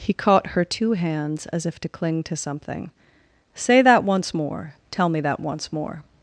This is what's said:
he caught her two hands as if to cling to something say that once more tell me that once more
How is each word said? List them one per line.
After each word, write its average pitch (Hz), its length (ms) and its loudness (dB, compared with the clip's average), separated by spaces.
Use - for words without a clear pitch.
he 202 100 0
caught - 340 4
her 175 180 0
two 226 280 -2
hands 156 600 -2
as 170 140 -4
if 156 140 -6
to 170 60 -8
cling 160 360 -4
to 160 120 -6
something - 540 -8
say 254 300 4
that 240 200 8
once 190 320 0
more 160 420 -6
tell 180 180 2
me 160 100 0
that 143 220 -2
once 156 320 -6
more 151 300 -6